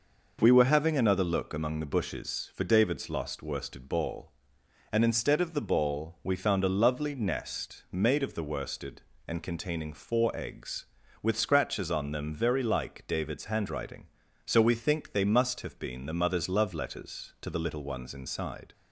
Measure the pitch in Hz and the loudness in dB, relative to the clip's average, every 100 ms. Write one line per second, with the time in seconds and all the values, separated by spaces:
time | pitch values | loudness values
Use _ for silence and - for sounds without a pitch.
0 | _ _ _ - 113 123 123 151 156 156 | _ _ _ 4 8 8 8 4 2 2
1 | 110 95 87 82 - 78 78 78 76 90 | 4 4 2 0 -2 -4 -2 -2 0 -2
2 | - 62 - - - - 92 110 98 80 | -2 -8 -8 -8 -10 -6 4 4 4 0
3 | - 76 64 - 78 69 - 67 64 85 | -2 -4 -4 -8 -4 -4 -6 -14 -4 -2
4 | 73 53 - _ _ _ _ _ _ 110 | -2 -6 -14 _ _ _ _ _ _ 2
5 | 117 110 - 151 170 147 95 87 73 73 | 2 2 2 2 2 -2 0 2 2 -2
6 | 80 - 95 92 107 98 92 95 117 127 | -6 -6 -2 0 2 2 2 4 2 2
7 | 147 139 101 65 - - - - _ 90 | -6 -2 -2 -2 -6 -10 -12 -16 _ 0
8 | 110 147 127 85 73 71 67 - 69 69 | 2 2 0 -4 -4 -4 -4 -8 -10 -12
9 | _ - - 85 - 85 92 85 78 76 | _ -20 -8 -6 -4 -6 -4 -4 -6 -10
10 | - 117 117 - 64 52 - - - _ | -2 2 2 0 -8 -10 -12 -12 -12 _
11 | - - 110 110 - 143 131 - 82 80 | -20 -2 -2 0 2 2 2 -4 -2 -2
12 | 71 76 76 78 120 135 120 90 67 - | -2 -4 -4 0 0 2 2 0 -2 -10
13 | - 80 76 76 - 107 95 71 57 50 | -4 -2 -2 -6 -2 -2 -2 -4 -6 -12
14 | - _ _ _ - 117 113 117 - 151 | -18 _ _ _ 2 4 4 4 2 0
15 | - 104 98 113 131 - - - 71 62 | 0 0 4 4 2 -4 -10 -8 -8 -6
16 | 69 82 87 87 82 98 104 85 62 - | -6 0 0 0 0 0 0 -2 -6 -8
17 | - - - _ - 82 82 76 69 65 | -12 -14 -16 _ -6 -4 -2 -4 -6 -6
18 | 65 69 64 - 87 50 - _ _ | -8 -10 -10 -6 -8 -8 -16 _ _